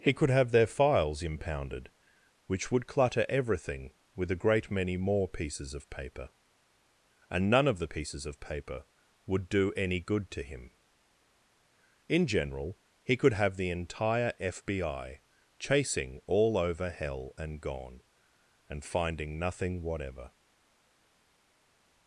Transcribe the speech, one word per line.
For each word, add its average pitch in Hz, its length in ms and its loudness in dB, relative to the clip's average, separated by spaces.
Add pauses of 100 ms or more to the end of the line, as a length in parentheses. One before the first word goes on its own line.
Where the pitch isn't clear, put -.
He 139 120 4
could 139 180 4
have 131 180 6
their 113 180 8
files 87 540 4
impounded, 71 680 -6 (560)
which - 240 -2
would 127 160 2
clutter 123 420 2
everything 87 640 -2 (220)
with 90 160 -2
a 90 100 -2
great 110 300 2
many 92 260 0
more 95 300 2
pieces 71 480 -8
of 69 160 -12
paper, 65 400 -12 (1000)
and 95 220 2
none 135 160 6
of 113 100 0
the 85 100 -4
pieces 73 380 -8
of 73 140 -10
paper 71 460 -8 (420)
would 95 200 0
do 98 260 4
any 92 260 0
good 104 320 -2
to - 120 -8
him. 65 300 -14 (1400)
In 170 160 4
general, 76 540 -2 (240)
he 131 120 2
could 127 180 6
have 98 240 0
the 92 120 -2
entire 110 720 -2
F 92 260 -4
B 98 180 -2
I 67 380 -6 (380)
chasing 71 680 0
all 107 300 4
over 87 320 0
hell 67 480 -6
and 78 240 -8
gone, 64 400 -8 (720)
and 76 120 -8
finding 80 560 -2
nothing 90 440 -2
whatever. 67 500 -6 (1700)